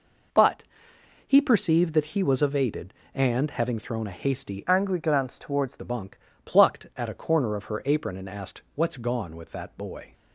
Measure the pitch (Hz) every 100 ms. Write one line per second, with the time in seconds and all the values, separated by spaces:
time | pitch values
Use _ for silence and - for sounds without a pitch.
0 | _ _ _ - 208 - - _ - -
1 | _ _ _ 180 185 226 - 165 170 156
2 | - 202 165 131 143 143 127 85 90 -
3 | _ 139 131 120 143 - 120 113 - 113
4 | 107 92 139 131 - 98 - 185 196 180
5 | 156 143 131 - - 143 135 - 85 120
6 | 98 - _ _ - 196 170 - - -
7 | 117 - - 160 117 104 - 107 139 151
8 | 110 95 95 101 95 - _ - 156 -
9 | 120 123 87 80 82 92 87 - 101 82
10 | - _ _